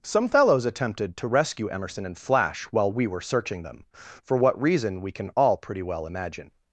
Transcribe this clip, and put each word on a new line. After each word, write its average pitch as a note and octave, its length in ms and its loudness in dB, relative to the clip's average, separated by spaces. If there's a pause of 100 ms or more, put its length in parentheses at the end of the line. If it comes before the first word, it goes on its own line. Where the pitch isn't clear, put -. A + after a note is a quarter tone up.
"Some A3+ 260 0
fellows G3 380 6
attempted A2 520 -2
to B2+ 100 -6
rescue A#2+ 400 0
Emerson F#2+ 380 -6
and F2+ 120 -8
Flash A2 540 0
while G#2 180 2
we A#2+ 160 0
were F2+ 140 -4
searching G#2 440 -4
them; A#1+ 300 -14
for - 440 -4
what B2 240 4
reason A#2 400 0
we F#2+ 100 -6
can F#2+ 240 -8
all B2 220 4
pretty F#2+ 260 -8
well E2 240 -6
imagine." E2+ 440 -8 (220)